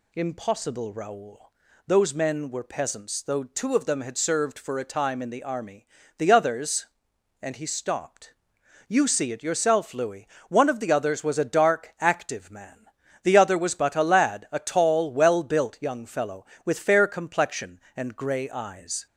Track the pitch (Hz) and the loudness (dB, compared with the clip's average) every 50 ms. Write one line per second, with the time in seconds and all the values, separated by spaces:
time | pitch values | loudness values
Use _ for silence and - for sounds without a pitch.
0 | _ _ _ 165 170 170 165 - - 226 220 - - 151 123 123 117 107 98 110 | _ _ _ -4 -4 -4 -6 -6 -4 -4 -4 -4 -4 -8 -6 -6 -8 -8 -8 -10
1 | 104 104 104 101 101 104 101 - _ _ _ _ _ _ _ _ _ - 180 196 | -10 -10 -12 -14 -14 -18 -20 -20 _ _ _ _ _ _ _ _ _ 2 4 4
2 | 202 156 139 156 160 156 151 151 147 135 120 127 117 _ - - 139 123 - 107 | 4 2 0 0 0 0 0 -2 -6 -6 -8 -8 -8 _ -6 -4 -4 -4 -4 -10
3 | 101 104 - - - - 143 143 135 - _ - - 262 269 226 - - 147 139 | -12 -10 -10 -10 -4 -2 -4 -4 -4 -6 _ -6 -4 0 0 0 0 0 -4 -4
4 | 123 127 - - - - 160 156 147 143 - - - - 135 135 131 - - 156 | -4 -8 -4 -4 -2 0 0 0 -2 -4 -6 -12 -10 -6 -6 -6 -6 -6 -4 -2
5 | 143 135 131 127 127 120 117 127 127 131 131 127 113 101 98 104 _ _ _ _ | -2 -2 -4 -6 -8 -8 -10 -10 -8 -8 -8 -8 -8 -10 -16 -20 _ _ _ _
6 | _ _ _ - 156 175 226 233 156 135 117 120 147 151 - - - _ _ _ | _ _ _ -2 4 6 6 6 6 2 -4 -4 -6 -6 -6 -6 -8 _ _ _
7 | _ _ _ _ _ _ _ _ - 131 131 120 156 151 - - - - 170 113 | _ _ _ _ _ _ _ _ -12 -12 -10 -10 -10 -8 -8 -6 -4 -4 -6 -6
8 | 82 - _ _ - - _ _ _ _ _ _ _ _ _ _ _ _ 196 269 | -8 -14 _ _ -20 -20 _ _ _ _ _ _ _ _ _ _ _ _ 0 0
9 | 294 254 - - 156 123 113 110 - 156 165 - - 226 226 208 - - - 123 | 2 2 0 -2 -2 -4 -4 -6 -4 -6 -4 0 2 2 2 2 2 -4 -6 -6
10 | 123 107 98 98 - _ - - - _ 170 214 277 294 277 214 226 170 151 147 | -6 -6 -6 -12 -18 _ -20 -20 -14 _ 4 4 4 4 2 -2 2 2 2 2
11 | 139 151 151 - - 151 139 151 147 120 - 156 156 160 165 - - - _ _ | 2 -2 -4 -2 -4 -2 0 0 -2 0 2 4 4 4 4 0 -6 -20 _ _
12 | 160 170 170 - - - 131 101 90 92 104 104 98 95 - _ _ _ _ _ | 0 0 0 0 -6 -12 -12 -12 -12 -16 -18 -18 -18 -20 -20 _ _ _ _ _
13 | _ _ _ _ _ 180 190 202 190 - 190 170 175 175 - - 143 139 - 156 | _ _ _ _ _ 8 8 8 8 8 4 0 0 -2 -2 0 -2 0 2 0
14 | 156 160 180 190 165 113 101 104 - _ - 147 - - - 185 170 160 156 160 | 2 4 6 4 4 2 -2 -8 -12 _ -8 -8 -8 -2 0 2 4 4 2 2
15 | 165 151 123 135 156 170 175 170 160 117 151 156 135 110 - _ 143 139 127 120 | 0 -2 2 4 6 6 6 4 -2 0 0 0 0 -2 -6 _ -8 -8 -8 -8
16 | 117 113 - 139 117 104 95 95 _ _ - - _ 175 160 - - - 202 202 | -12 -10 -6 -6 -6 -6 -8 -14 _ _ -20 -8 _ -4 -4 -2 2 4 6 6
17 | 202 202 - 175 175 - - - 165 - - - 113 90 90 _ _ _ _ - | 4 4 0 -10 -10 -4 0 0 0 0 -2 -12 -12 -12 -16 _ _ _ _ -8
18 | 127 123 110 - 135 135 135 131 131 123 123 127 113 101 92 92 87 85 - - | -8 -8 -8 -8 -6 -4 -4 -4 -6 -8 -8 -10 -10 -10 -12 -16 -12 -10 -10 -10
19 | - _ _ | -10 _ _